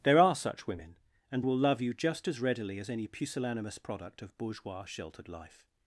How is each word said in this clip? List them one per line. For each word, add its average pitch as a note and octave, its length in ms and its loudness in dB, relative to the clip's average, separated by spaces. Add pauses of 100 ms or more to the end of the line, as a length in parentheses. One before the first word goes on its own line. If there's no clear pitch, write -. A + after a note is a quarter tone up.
There C#3+ 160 8
are F3+ 140 10
such - 320 -4
women, E2+ 320 -6 (340)
and B2+ 120 0
will B2+ 160 2
love C3+ 240 4
you A#2+ 140 0
just D#3+ 340 -2
as C3 140 -2
readily A2 360 0
as G2+ 120 -8
any A2 180 -2
pusillanimous A#2+ 720 -4
product G2 440 -10
of G2 140 -14
bourgeois G#2 480 -8
sheltered - 460 -12
life." D#2+ 380 -16 (180)